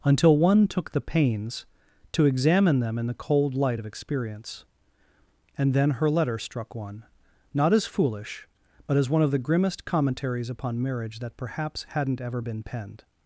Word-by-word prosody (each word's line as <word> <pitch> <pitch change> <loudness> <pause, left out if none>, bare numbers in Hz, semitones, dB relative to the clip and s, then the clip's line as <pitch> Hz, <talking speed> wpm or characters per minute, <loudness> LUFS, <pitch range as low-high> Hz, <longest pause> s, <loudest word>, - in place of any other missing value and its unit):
Until 150 +2 +6
one 200 +6 +6
took 180 -2 -5
the 145 - -1
pains 120 -8 -1 0.5
to 155 - +4
examine 150 +4 +4
them 115 -1 -2
in 120 0 -3
the 120 - -3
cold 145 0 0
light 130 -4 0
of 110 - -9
experience. 110 -1 -7 0.9
And 135 -1 +2
then 140 +2 +3
her 150 +4 +1
letter 150 -8 +1
struck 115 +1 -9
one, 105 -1 -10 0.5
not 150 +7 +3
as 220 -3 +4
foolish, 105 -6 -3 0.4
but 140 - 0
as 140 -2 +2
one 160 0 +3
of 145 -3 +3
the 140 - +2
grimmest 170 +8 0
commentaries 130 -5 -1
upon 125 -1 -5
marriage 115 -4 -5
that 120 -2 -10
perhaps 155 +5 -6
hadn't 135 -4 -2
ever 125 0 -5
been 115 -2 -7
penned. 110 -1 -11
130 Hz, 170 wpm, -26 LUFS, 115-150 Hz, 0.9 s, Until